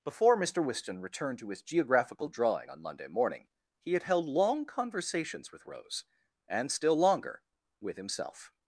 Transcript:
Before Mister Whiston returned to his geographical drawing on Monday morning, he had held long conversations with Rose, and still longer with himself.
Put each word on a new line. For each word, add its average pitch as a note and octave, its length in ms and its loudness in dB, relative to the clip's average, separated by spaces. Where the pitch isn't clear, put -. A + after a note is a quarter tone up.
Before A3+ 320 6
Mister F3+ 280 0
Whiston G#2+ 360 -4
returned A#2+ 400 -6
to A2+ 100 -10
his G2 120 -6
geographical B2+ 640 2
drawing G2 440 2
on C#2+ 120 -14
Monday D#2 280 -10
morning, G2+ 400 0
he F3 140 -2
had F3 80 0
held F3 240 2
long G#3 380 2
conversations F#3 880 -6
with - 160 -20
Rose, - 380 -12
and A#2+ 240 -2
still D#3 240 2
longer D#3+ 480 2
with G2+ 160 -6
himself. - 560 -8